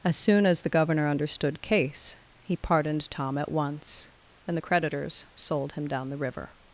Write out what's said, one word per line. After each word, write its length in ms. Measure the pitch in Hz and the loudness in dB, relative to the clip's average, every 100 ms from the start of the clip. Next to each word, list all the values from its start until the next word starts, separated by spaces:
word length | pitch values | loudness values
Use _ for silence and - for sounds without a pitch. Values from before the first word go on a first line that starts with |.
As 140 | 180 160 | 4 6
soon 300 | - 208 202 | 6 6 6
as 140 | 170 | 2
the 80 | 156 | 2
Governor 380 | 165 156 156 151 | 2 4 2 2
understood 540 | 143 151 - 147 156 | 0 -2 -2 -2 -4
case, 540 | - 214 139 - - - _ - | 0 0 2 -2 -6 -6 _ -20
he 120 | - | -6
pardoned 540 | 175 - 160 151 151 - | -6 2 2 2 -2 -4
Tom 260 | - 135 139 | -6 -4 -2
at 140 | 147 | -2
once, 580 | 156 143 151 - - - - - - - | -2 -2 -4 -6 -8 -8 -18 -20 -14 -6
and 100 | |
the 40 | 170 | -6
creditors 680 | - 175 160 143 143 - - | 0 0 0 -4 -4 -6 -8
sold 380 | - - 151 143 | -4 -2 -2 -4
him 140 | 151 147 | -6 -4
down 220 | 135 131 | -4 -6
the 80 | 143 | -6
river. 340 | 135 123 135 - - | -6 -6 -14 -18 -20